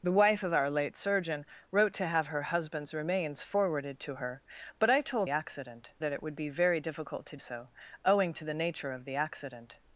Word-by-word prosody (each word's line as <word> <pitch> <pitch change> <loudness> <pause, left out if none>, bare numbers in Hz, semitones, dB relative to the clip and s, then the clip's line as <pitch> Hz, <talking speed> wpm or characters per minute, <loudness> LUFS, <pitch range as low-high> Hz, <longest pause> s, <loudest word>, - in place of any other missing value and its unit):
"The 180 +3 +4
wife 210 0 +7
of 185 -3 -2
our 140 -4 +4
late 145 0 -1
surgeon 170 -7 +1 0.2
wrote 210 +2 +4
to 190 - -1
have 165 -1 +2
her 150 -1 -3
husband's 155 -2 -2
remains 155 -2 0
forwarded 150 -9 0
to 140 - -6
her, 125 0 -6 0.4
but 220 - +5
I 265 +3 +7
told 225 -9 0
accident 135 -5 -5
that 150 -2 -2
it 140 - -5
would 155 -1 -6
be 155 -1 -4
very 175 +3 +3
difficult 155 0 -6
to 150 - -8
so, 120 -1 -6 0.4
owing 190 -4 +5
to 155 - -3
the 155 +1 -3
nature 160 -5 -2
of 130 0 -10
the 135 - -6
accident. 140 -5 -5
155 Hz, 205 wpm, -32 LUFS, 140-180 Hz, 0.4 s, wife